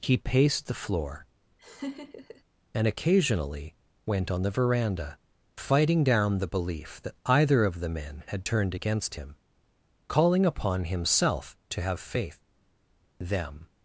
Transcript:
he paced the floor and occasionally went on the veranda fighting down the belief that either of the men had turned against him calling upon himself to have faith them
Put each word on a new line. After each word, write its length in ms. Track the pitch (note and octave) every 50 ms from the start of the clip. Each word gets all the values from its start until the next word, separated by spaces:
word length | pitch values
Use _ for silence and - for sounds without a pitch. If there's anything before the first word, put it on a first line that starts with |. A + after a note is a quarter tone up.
he 160 | - - B2+
paced 480 | - _ - - C3 C#3+ C#3+ - - -
the 160 | - B2+ -
floor 460 | - - G2 E2+ D2 C#2 C#2 - - _ _ _ _ _ _ _ _ - - - C#4 C4+ C#4 - C#4+ - - - C4 _ - - _ _ _ _ _ _ -
and 120 | A2 A2
occasionally 880 | A2 - - - D#3+ F#3 G3+ D3+ C3 A2+ E2+ D2 C#2+ D2 D2 D2+ D#2 _ _ _ _ _ _ _
went 240 | - G#2 F#2+ F#2 -
on 120 | F#2+ F2+
the 80 | F#2 G2+
veranda 680 | G2 C3+ B2+ B2 B2 A#2+ A#2 G#2+ F#2+ E2 D2 D2 - _ _ _ _ _ _ _ _
fighting 460 | - - - C#3 C#3+ D#3 D3 E3+ E3
down 360 | D3 C3 A#2+ G#2+ G#2 G#2 G2+ F#2+
the 100 | F#2+ F2+
belief 520 | - F#2 F2 F2+ E2+ D2+ D2+ - - -
that 120 | - - - _ _
either 400 | - B2+ C#3+ D#3 C#3 C#3+ A#2+ G#2+
of 160 | G2 F2 E2+
the 80 | E2+ E2
men 360 | E2 D#2+ D2+ C#2+ C#2+ D2 - -
had 160 | - G2
turned 320 | F#2 - A2+ A2 G2 F#2 F2
against 420 | F2+ - G#2+ G#2+ A2 - -
him 220 | - - C#2+ C#2+ D2 _ _ _ _ _ _ _ _ _ _ _ _ _ _
calling 380 | - - D3 E3 F3 F3+ F#3 G3
upon 400 | F3 - - - G2+ F#2 F#2 F2+
himself 720 | D#2+ F#2 F2 E2+ - - - F3+ D#3+ F#2 C#2 - - - _ _ _
to 100 | - -
have 180 | E2+ F#2 F2+ -
faith 400 | - - - - G2+ D#2+ - _ _ _ _ _ _ _ _ _ _ _ _ _ _ _ _ _
them 500 | F#2 F2 G2+ F#2 E2 D2+ D2 D2+ D#2+ _ _ _